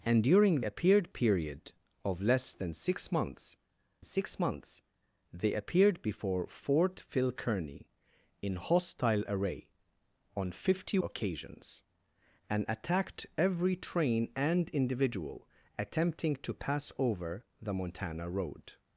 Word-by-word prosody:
And 115 -1 +5
during 180 - +7
appeared 175 - +4
period 85 - 0 0.3
of 95 -1 -2
less 125 +4 +3
than 90 -4 -5
six - - 0
months - - -1 0.5
six - - -2
months, - - -2 0.5
they 90 +6 0
appeared 175 - +4
before 95 -4 -2
Fort 170 +7 +1
Phil 130 -2 0
Kearny 90 - -4 0.5
in 100 -2 -2
hostile 120 - +2
array 100 -2 -3 0.7
on 95 -3 -2
fifty 190 - +1
occasions, 95 - -4 0.7
and 105 0 0
attacked 175 +13 -1
every 185 +1 +2
train 120 -11 0
and 165 +5 +2
individual 130 - -1 0.3
attempting 160 -2 0
to 135 - -6
pass 145 +1 0
over 100 -5 -1 0.2
the 105 -3 -3
Montana 90 -2 -5
road. 95 0 -5
115 Hz, 115 wpm, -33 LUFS, -, 0.7 s, during